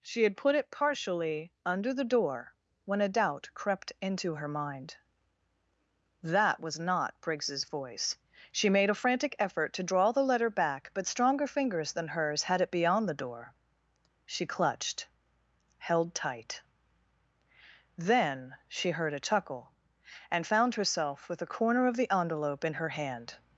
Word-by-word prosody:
She 230 - -1
had 205 -2 +5
put 280 +6 +3
it 290 - 0
partially 175 - -1
under 195 +9 0
the 270 -2 -2
door 245 -1 +1 0.3
when 200 +1 0
a 200 - +3
doubt 195 -8 0
crept 200 -2 -3
into 190 -3 -2
her 150 -1 -7
mind. 145 -2 -6 1.3
That 195 +6 +4
was 160 -1 -6
not 180 +2 -1
Briggs's 145 -3 -2
voice. 135 -5 -3 0.3
She 215 - +3
made 200 0 +6
a 210 - +4
frantic 250 +5 +1
effort 185 -7 0
to 185 - -3
draw 190 +3 +4
the 275 +2 +3
letter 240 -3 +3
back, 140 -10 -1
but 195 -1 -3
stronger 265 +8 +3
fingers 245 - -1
than 170 -1 -4
hers 150 -1 0
had 185 0 +1
it - - +1
beyond 180 +5 +3
the 150 -5 -4
door. 120 -2 -10 0.7
She - - -4
clutched, - - -1 0.7
held 170 0 0
tight. 115 -3 -5 1.3
Then 165 - +2
she 180 - -1
heard 165 -2 -1
a 145 - -4
chuckle, 140 - -2 0.6
and 170 -1 0
found 230 +5 +4
herself 160 -9 0
with 175 -1 -7
a 175 - -4
corner 240 +2 +3
of 250 -1 +1
the 250 -2 +1
envelope 160 -6 0
in 160 -1 -1
her 160 +1 -2
hand. 130 -7 -6
180 Hz, 155 wpm, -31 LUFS, 150-215 Hz, 1.3 s, made